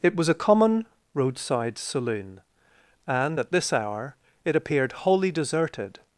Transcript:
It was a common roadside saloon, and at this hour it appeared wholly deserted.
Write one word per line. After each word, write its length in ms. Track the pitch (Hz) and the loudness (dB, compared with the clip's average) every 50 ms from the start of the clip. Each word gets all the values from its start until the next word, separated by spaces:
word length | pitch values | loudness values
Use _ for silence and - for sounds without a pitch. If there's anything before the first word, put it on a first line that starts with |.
| - | 2
It 120 | 180 170 | 2 2
was 140 | 170 165 156 | 2 2 2
a 40 | 160 | 2
common 520 | - - - 208 220 220 220 220 226 226 _ _ _ _ _ _ | 2 4 4 6 6 6 4 4 2 -2 _ _ _ _ _ _
roadside 640 | 143 131 131 127 - - - 139 120 117 117 110 | 0 0 0 -2 -4 -4 -2 -2 0 0 -4 -6
saloon, 640 | - - - - 139 123 117 110 104 98 95 95 92 _ _ _ _ _ _ _ _ _ _ _ _ _ | -8 -12 -6 -4 -4 -2 -2 -4 -4 -6 -12 -16 -20 _ _ _ _ _ _ _ _ _ _ _ _ _
and 320 | - 131 127 131 151 165 | -2 0 0 0 0 -2
at 140 | 156 - _ | -4 -2 _
this 220 | 170 180 - - 151 | 0 -2 0 0 -2
hour 420 | 120 107 104 104 107 120 143 - _ _ _ _ _ _ | -2 -2 -4 -6 -6 -8 -10 -12 _ _ _ _ _ _
it 100 | 170 151 | 0 0
appeared 380 | 156 156 - 156 139 131 127 - | 0 0 0 0 0 0 0 -4
wholly 380 | - - 190 190 190 190 185 | -2 0 2 2 2 2 0
deserted. 680 | 156 165 151 127 - 160 165 151 - - 101 98 - - _ _ _ | -2 -2 -4 -2 0 -2 -2 -2 -4 -10 -10 -10 -12 -20 _ _ _